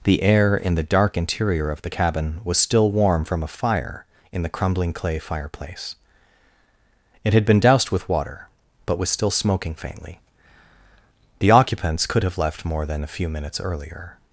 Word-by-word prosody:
The 95 -1 +3
air 100 0 +5
in 90 -3 -1
the 80 - -1
dark 95 +6 +2
interior 85 -2 -1
of 75 +1 -7
the - - -8
cabin 80 -2 -2
was 85 0 -1
still 105 +4 +4
warm 95 -6 +2
from 85 0 -4
a - - -5
fire - - -4 0.3
in 90 - -5
the 80 - -4
crumbling 90 -1 -2
clay 80 -2 -5
fireplace. 80 -2 -9 1.3
It 105 - +1
had 110 -1 +5
been 105 -1 +6
doused 125 +2 +5
with - - -3
water - - -4 0.4
but - - -1
was - - -2
still 105 -2 0
smoking 95 -6 -1
faintly. - - -14 1.2
The - - +4
occupants 80 +1 +4
could 115 - 0
have 90 -2 -3
left 80 0 -3
more 80 -2 -4
than 75 -1 -6
a 75 - -8
few 85 +2 -6
minutes 75 -2 -7
earlier. 85 -2 -9
85 Hz, 175 wpm, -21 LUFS, 80-100 Hz, 1.3 s, been